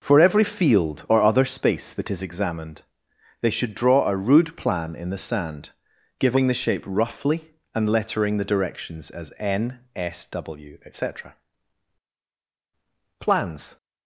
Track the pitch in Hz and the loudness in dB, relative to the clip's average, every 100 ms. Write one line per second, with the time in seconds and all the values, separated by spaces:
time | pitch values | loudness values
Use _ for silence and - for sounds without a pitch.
0 | - 147 180 208 214 - 160 104 80 73 | 6 6 8 4 0 2 4 4 4 -4
1 | - 110 107 107 131 - 123 85 - - | 2 4 6 4 2 2 0 0 -2 -4
2 | - 92 90 87 95 82 80 78 _ _ | -4 -4 -4 -4 -4 -4 -10 -14 _ _
3 | _ _ _ _ 117 - 117 101 123 131 | _ _ _ _ -2 0 -4 0 2 4
4 | - 95 101 147 175 - 120 90 80 67 | 2 -2 4 4 4 -4 -2 -2 -4 -6
5 | 90 98 - 110 82 76 - _ _ _ | -6 -2 -2 -2 -4 -8 -14 _ _ _
6 | _ _ 127 127 131 123 - 95 90 95 | _ _ 0 2 2 0 0 -2 -2 -2
7 | 113 - 143 165 - _ _ 113 107 110 | -2 -2 -4 -4 -6 _ _ -2 0 0
8 | 107 110 104 104 101 101 92 - - 82 | 0 -2 0 0 0 0 -2 -6 -12 -10
9 | - - 80 - 104 98 117 131 _ - | -10 -10 -12 -6 -4 -2 -4 -8 _ -8
10 | 87 - - 87 82 76 73 76 - - | -6 -6 -8 -8 -8 -12 -14 -20 -14 -8
11 | 110 - - _ _ _ _ _ _ _ | -8 -8 -18 _ _ _ _ _ _ _
12 | _ _ _ _ _ _ _ _ _ _ | _ _ _ _ _ _ _ _ _ _
13 | _ _ - 190 98 78 - - _ _ | _ _ 0 0 0 -6 -8 -10 _ _